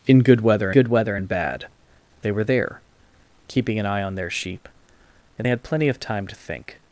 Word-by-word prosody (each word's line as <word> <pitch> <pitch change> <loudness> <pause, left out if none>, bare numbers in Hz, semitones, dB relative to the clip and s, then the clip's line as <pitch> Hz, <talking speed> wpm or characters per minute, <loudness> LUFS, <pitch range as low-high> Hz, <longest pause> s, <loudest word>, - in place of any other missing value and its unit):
In 130 -1 +8
good 120 -1 +7
weather 105 -3 +3
good 130 +3 +6
weather 110 -3 +1
and 95 -1 -6
bad - - -3 0.6
they 105 - -2
were 105 +1 -1
there, 125 +2 -1 0.7
keeping 115 -4 -1
an 105 - -3
eye 100 0 -2
on 95 0 -6
their 90 -3 -6
sheep, 90 0 -6 0.7
and 125 - -2
they - - +2
had 120 0 -1
plenty 155 0 0
of 130 -2 -1
time 105 -7 -5
to - - -14
think. - - -12
110 Hz, 210 wpm, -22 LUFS, 100-125 Hz, 0.7 s, In